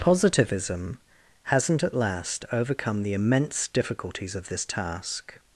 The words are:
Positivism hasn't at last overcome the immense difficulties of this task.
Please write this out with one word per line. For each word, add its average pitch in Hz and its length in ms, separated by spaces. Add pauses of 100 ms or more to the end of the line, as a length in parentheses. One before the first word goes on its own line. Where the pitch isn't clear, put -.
Positivism 107 960 (460)
hasn't 143 400
at 180 100
last 98 580
overcome 117 520
the 101 100
immense 127 540
difficulties 95 680
of 90 160
this 90 160
task. - 720 (160)